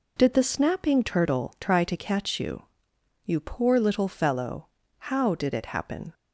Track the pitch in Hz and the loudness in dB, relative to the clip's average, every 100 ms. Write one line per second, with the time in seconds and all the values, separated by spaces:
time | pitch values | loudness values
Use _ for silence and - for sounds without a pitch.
0 | _ - 254 262 254 - 294 370 311 277 | _ 4 4 6 0 2 0 2 2 2
1 | 226 180 165 131 127 _ - 180 175 170 | 2 0 2 0 -4 _ 0 0 0 -4
2 | - 202 - - - 65 _ _ _ _ | -2 -4 -4 -6 -6 -6 _ _ _ _
3 | _ _ - 160 - - 240 254 208 202 | _ _ -4 -4 -4 -2 2 4 2 0
4 | 196 - 151 127 123 135 - _ _ _ | -4 0 0 0 -4 -8 -14 _ _ _
5 | - 269 247 160 143 117 - 98 - - | -6 0 0 0 -2 -4 -4 -8 -6 -10
6 | 160 - _ | -10 -16 _